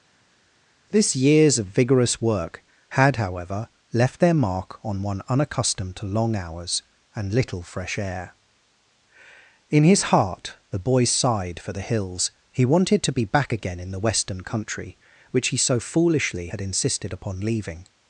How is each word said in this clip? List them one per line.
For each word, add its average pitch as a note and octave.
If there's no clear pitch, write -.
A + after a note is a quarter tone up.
This G#3
years C#3+
of G2+
vigorous B2
work G#2+
had, C3+
however, F#2+
left A#2+
their F3
mark F#2+
on G2+
one G2+
unaccustomed B2
to G#2+
long A2
hours E2+
and G2+
little G2
fresh -
air. F#2
In D3+
his F#3+
heart -
the G2+
boy B2+
sighed G2
for -
the F#2+
hills F#2+
he B2+
wanted F3+
to D3
be B2
back C3+
again F#2
in F#2
the F#2+
Western G2
country F#2+
which B2+
he C3+
so A#2+
foolishly D3+
had F#2+
insisted G2
upon F#2
leaving. G2+